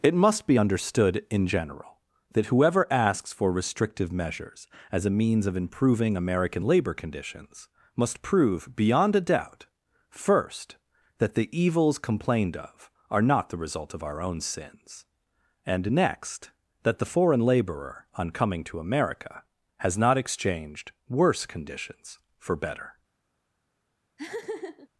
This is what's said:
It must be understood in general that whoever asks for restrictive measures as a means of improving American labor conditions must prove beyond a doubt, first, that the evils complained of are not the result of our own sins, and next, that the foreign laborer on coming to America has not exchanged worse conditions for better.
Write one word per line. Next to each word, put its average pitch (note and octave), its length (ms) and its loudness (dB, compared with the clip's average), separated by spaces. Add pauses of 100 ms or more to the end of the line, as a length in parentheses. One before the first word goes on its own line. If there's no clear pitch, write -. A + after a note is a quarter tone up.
It D#3+ 120 4
must G#3 320 4
be B2+ 120 6
understood G2 720 2
in G2 160 2
general D#2+ 520 -4 (340)
that G#2+ 140 2
whoever E3 480 4
asks A2 400 2
for F#2+ 180 0
restrictive F#2 600 -2
measures - 560 -8 (240)
as F#2 140 -2
a G2 100 2
means A2 300 2
of F#2 120 -2
improving A2 580 2
American F2+ 480 -2
labor B2 320 0
conditions - 760 -14 (280)
must - 260 -2
prove B2 540 0
beyond D3 400 2
a G3+ 40 4
doubt, - 460 -2 (440)
first, - 680 -2 (420)
that A2 160 0
the A2 140 0 (100)
evils E3 400 2
complained G#2+ 580 0
of - 360 -16 (180)
are G#2+ 120 2
not B2 280 2
the F2 80 -8
result D#2+ 360 -8
of D#2 100 -10
our D2 180 -6
own F2 180 -4
sins, - 640 -12 (600)
and F#2 260 -2
next, - 600 -2 (340)
that A2+ 140 0
the - 80 -2
foreign D#3 400 2
laborer F#2 600 0 (100)
on F2 160 -4
coming F2+ 340 -2
to E2+ 140 -10
America F#2 640 -4 (340)
has F#2 200 -2
not A#2+ 200 4
exchanged D#2+ 760 -6 (160)
worse C3+ 380 0
conditions - 760 -14 (180)
for - 180 -4
better. - 420 -10 (2000)